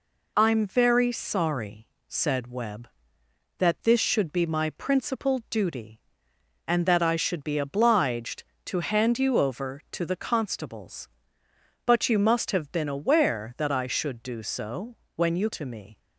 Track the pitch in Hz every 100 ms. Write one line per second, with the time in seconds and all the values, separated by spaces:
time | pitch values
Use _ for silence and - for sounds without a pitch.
0 | _ _ _ - 220 220 208 247 240 240
1 | 247 233 - 196 160 139 107 107 - _
2 | _ - 156 131 123 123 113 107 120 _
3 | _ _ _ _ _ _ 180 170 226 233
4 | - - 175 180 165 156 156 - - 269
5 | - 254 269 262 - 220 190 131 110 113
6 | _ _ _ _ _ _ - 175 175 175
7 | 170 165 - 165 151 147 139 202 233 214
8 | 139 120 117 - _ _ - 180 - 214
9 | 226 240 269 240 139 131 135 139 _ -
10 | 165 180 - 226 214 - 139 113 92 -
11 | - _ _ _ _ _ _ _ - 233
12 | - 214 208 233 - 185 147 170 147 143
13 | 175 330 220 113 110 - 147 131 127 -
14 | 151 120 - 117 107 - 107 127 233 233
15 | _ - 170 170 214 - 135 113 95 110
16 | _